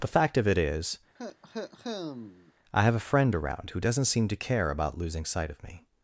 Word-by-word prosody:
"The - - -2
fact 155 -3 +3
of 120 -5 +3
it 100 -2 +4
is, 80 0 0 1.7
I 100 - +4
have 115 0 +5
a - - 0
friend 135 -3 +3
around 80 +4 -5
who 90 - -6
doesn't 120 +7 +2
seem 115 -2 +4
to 105 - -3
care 115 - 0
about 75 +2 -3
losing 80 -2 -5
sight 80 -1 -2
of 75 - -15
me. 85 -1 -17
90 Hz, 200 wpm, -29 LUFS, 80-115 Hz, 1.7 s, have